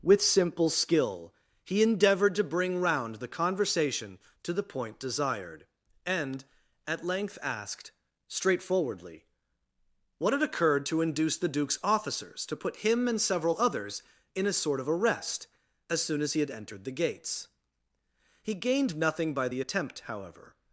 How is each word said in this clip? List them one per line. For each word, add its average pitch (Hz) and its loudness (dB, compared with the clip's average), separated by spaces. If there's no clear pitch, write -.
With 196 8
simple 170 4
skill 110 2
he 202 2
endeavored 196 6
to 208 2
bring 180 0
round 135 0
the 117 -8
conversation 160 0
to 175 -4
the 190 -2
point 120 -8
desired, 117 -4
and 139 -4
at 160 -6
length 190 -4
asked, 110 -8
straightforwardly, 123 -2
what 202 2
had 277 2
occurred 143 2
to 160 0
induce 156 0
the 170 -2
duke's 143 0
officers 185 -2
to 151 -4
put - -6
him 240 2
and 226 0
several 165 2
others 127 -2
in 190 0
a 196 0
sort 143 0
of 127 -4
arrest, 180 0
as 165 0
soon 147 0
as 147 -2
he 156 0
had 139 0
entered 104 -12
the 131 -6
gates. 131 -4
He 220 -4
gained 247 0
nothing 160 0
by 127 0
the 127 -2
attempt, 147 -4
however. 98 -12